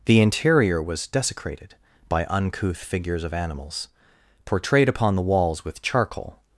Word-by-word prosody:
The 115 -1 +7
interior 110 - +4
was 80 -1 -5
desecrated 135 -3 -4 0.3
by 80 +1 0
uncouth 95 -1 -3
figures 85 -3 -4
of 85 0 -6
animals, 80 -3 -6 0.6
portrayed 135 +9 +3
upon 110 -5 +2
the 90 -1 -1
walls 85 -4 +1
with - - -10
charcoal. - - -2
90 Hz, 135 wpm, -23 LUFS, 85-105 Hz, 0.6 s, The